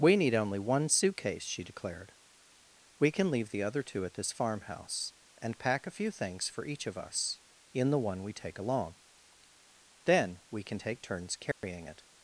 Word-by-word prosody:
"We 175 Hz, +7 st, +10 dB
need 145 Hz, -11 st, +5 dB
only 105 Hz, -3 st, +3 dB
one 130 Hz, +9 st, +3 dB
suitcase," 190 Hz, +5 st, +5 dB
she -, -, -3 dB
declared. -, -, -10 dB, 0.8 s
"We 145 Hz, +1 st, +6 dB
can 190 Hz, +4 st, +3 dB
leave 115 Hz, -7 st, 0 dB
the 100 Hz, -, -2 dB
other 105 Hz, +8 st, 0 dB
two 100 Hz, -6 st, -4 dB
at 90 Hz, -, -6 dB
this -, -, 0 dB
farmhouse 110 Hz, -3 st, -3 dB, 0.3 s
and 115 Hz, 0 st, -5 dB
pack 130 Hz, +4 st, +2 dB
a 190 Hz, -, -9 dB
few 215 Hz, +1 st, 0 dB
things 95 Hz, -, -2 dB
for -, -, -7 dB
each 145 Hz, -1 st, -5 dB
of -, -, -5 dB
us -, -, -1 dB, 0.3 s
in 130 Hz, +1 st, +3 dB
the 145 Hz, -, +5 dB
one 100 Hz, -6 st, -2 dB
we 105 Hz, +2 st, -6 dB
take -, -, -9 dB
along. -, -, -1 dB, 1.1 s
Then 90 Hz, 0 st, +5 dB
we 110 Hz, -3 st, -6 dB
can 105 Hz, +1 st, -6 dB
take 110 Hz, +4 st, -4 dB
turns 90 Hz, -2 st, -4 dB
carrying 90 Hz, -4 st, -5 dB
it." -, -, -15 dB
115 Hz, 185 wpm, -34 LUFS, 100-145 Hz, 1.1 s, We